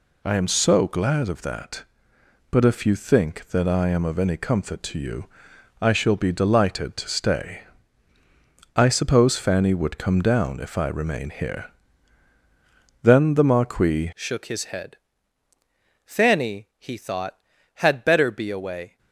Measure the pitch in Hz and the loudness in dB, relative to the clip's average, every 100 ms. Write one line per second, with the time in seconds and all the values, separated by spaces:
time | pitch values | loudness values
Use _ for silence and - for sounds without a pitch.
0 | _ _ 98 101 90 - - - 95 87 | _ _ -2 -2 0 0 2 2 2 -2
1 | 107 151 110 78 - 57 - - - _ | -2 -2 -4 -6 -8 -10 -12 -16 -18 _
2 | _ _ _ _ _ 127 120 - 107 98 | _ _ _ _ _ 4 4 2 0 0
3 | - 131 78 - - 92 90 90 90 87 | 4 2 2 -6 -4 -2 0 0 0 0
4 | 85 82 92 80 - 117 - 78 - 82 | -2 -2 -2 -2 -2 -4 -2 -10 -8 -8
5 | 65 60 - _ - - _ _ 110 107 | -8 -10 -12 _ -20 -20 _ _ -2 0
6 | 117 101 95 85 98 113 98 - 71 - | 0 0 0 0 2 4 2 -2 -10 -10
7 | - - 117 76 - - - _ _ _ | -8 -4 -2 -2 -6 -16 -20 _ _ _
8 | _ _ _ _ _ _ _ - 123 - | _ _ _ _ _ _ _ 2 2 2
9 | - 127 123 - - 95 95 92 78 - | 2 4 4 2 0 2 2 0 -2 -4
10 | - 92 101 120 71 65 64 - 71 76 | 0 2 2 0 -2 -6 -8 -4 -4 -4
11 | 80 71 71 - 65 - - _ _ _ | -6 -6 -10 -8 -8 -8 -14 _ _ _
12 | _ _ _ _ _ _ _ _ _ _ | _ _ _ _ _ _ _ _ _ _
13 | 117 131 156 147 143 120 120 - 87 78 | 6 6 6 4 4 2 0 0 0 2
14 | 82 - - 120 - 110 - 92 - _ | -4 -8 -10 -10 -8 -10 -8 -12 -12 _
15 | _ _ _ _ _ _ _ _ _ _ | _ _ _ _ _ _ _ _ _ _
16 | _ - 233 190 117 101 110 _ - 117 | _ 2 2 2 -2 -8 -16 _ -12 -12
17 | - 95 95 _ _ _ _ - 160 139 | -8 -6 -6 _ _ _ _ 0 0 2
18 | 160 165 131 107 104 98 95 90 87 _ | 2 2 2 -2 -8 -6 -8 -10 -12 _
19 | _ | _